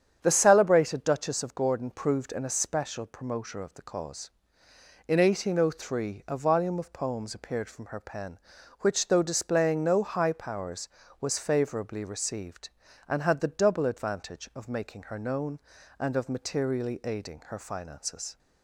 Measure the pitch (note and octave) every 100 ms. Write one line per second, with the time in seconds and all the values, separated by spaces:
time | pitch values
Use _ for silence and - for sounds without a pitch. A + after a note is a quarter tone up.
0 | _ _ E3+ - G#3 G3+ F#3+ E3+ D#3+ C#3+
1 | - C#3+ - C#3 C#3 - C3 B2 B2 -
2 | D3+ C#3 B2+ G2+ C3 - - D#3 C#3+ -
3 | A2+ - B2+ A#2 A2 G#2 F2+ - - G2
4 | D#2+ D2 - _ _ _ _ - - -
5 | - D#3+ F#3 G3 G3+ F3 D#3+ - - B2
6 | G#2+ G2+ - C#3 D3+ E3 F3+ F3 E3 -
7 | C3+ A#2 G#2+ - - A#2+ G#2+ - G#2+ G#2+
8 | - G#2+ G2 E2+ _ - - - G3 G3+
9 | - F3+ E3 E3 - E3 D#3+ D#3 D#3 F#3+
10 | G3+ F3+ D#3+ D#3+ - G#2 F#2 F2 - _
11 | - _ C#3 - - D3 C#3 A#2 G#2 G#2+
12 | G2+ G#2 - A2 F2 - - _ _ -
13 | - D3 D#3 D#3 D#3 - G#3 F#3 C3+ A#2
14 | G#2+ G2 - F2 - C3 A2+ A#2+ G2+ G#2
15 | - G#2+ A2+ C3+ D3 D3 _ - - _
16 | C#3 C3 B2 B2+ - D3+ C3+ B2+ A#2+ A#2+
17 | A#2+ G#2+ G2 D#2 - G#2 - F#2+ E2 C#2+
18 | - E2+ - - _ _